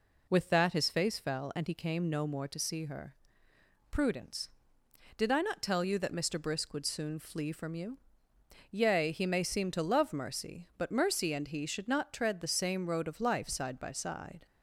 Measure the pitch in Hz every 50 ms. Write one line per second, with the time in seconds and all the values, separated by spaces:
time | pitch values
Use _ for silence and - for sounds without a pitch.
0 | _ _ _ _ _ _ 185 180 - - 180 165 170 180 - 160 147 - - 165
1 | 180 220 - - - 147 135 131 139 139 - 170 156 - 165 - - 165 160 170
2 | 175 165 151 147 151 151 143 139 135 143 - 151 - - 170 160 160 147 139 -
3 | - - - _ _ _ _ _ _ _ _ _ _ _ _ _ _ _ - 294
4 | 294 254 156 123 - - - - - - - _ _ _ _ _ _ _ - -
5 | - - - - 220 214 262 302 349 427 - - - 202 190 175 175 190 196 196
6 | 180 - - 170 160 - - 160 151 156 156 160 - - - 143 143 - - -
7 | 156 151 156 160 - - - - 147 151 160 - - 160 165 165 175 214 262 -
8 | _ - _ _ _ _ _ _ _ _ - - - _ - 196 226 220 196 170
9 | 156 156 160 - 190 185 185 185 175 - - 208 196 185 - 175 156 165 226 294
10 | 311 - - 143 127 - - - - - - 170 175 _ _ - 175 - - 240
11 | 330 403 - - 196 160 147 143 147 139 160 147 143 156 - - 190 240 262 294
12 | - - - - 233 220 208 170 170 160 - - 190 180 185 185 180 170 170 165
13 | 165 160 151 - 226 240 214 135 101 - - - 139 131 131 127 - - 131 -
14 | - 170 - - - - - 170 - _ _ _